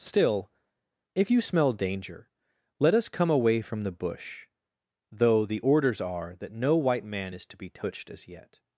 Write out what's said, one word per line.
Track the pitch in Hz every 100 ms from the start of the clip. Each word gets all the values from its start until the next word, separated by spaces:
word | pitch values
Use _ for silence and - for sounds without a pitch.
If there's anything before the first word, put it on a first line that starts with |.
'Still, | - 202 143 104 92 _ _ _ _ _ _
if | - 196
you | 240
smell | - 175 143
danger, | 110 92 98 92 85 _ _ _ _ _ _
let | 151
us | 220 214
come | - 170
away | 147 117 113
from | 107 107
the | 101
bush, | 87 87 - - - - _ _ _ _ _ _
though | 107 120 110
the | 104 107
orders | 127 151 135 107
are | 92 87 85 92
that | 98
no | 113 131
white | 165 131 123
man | 104 101 95
is | 90
to | - -
be | 92
touched | - 98 - -
as | 90
yet. | - 85 - _ _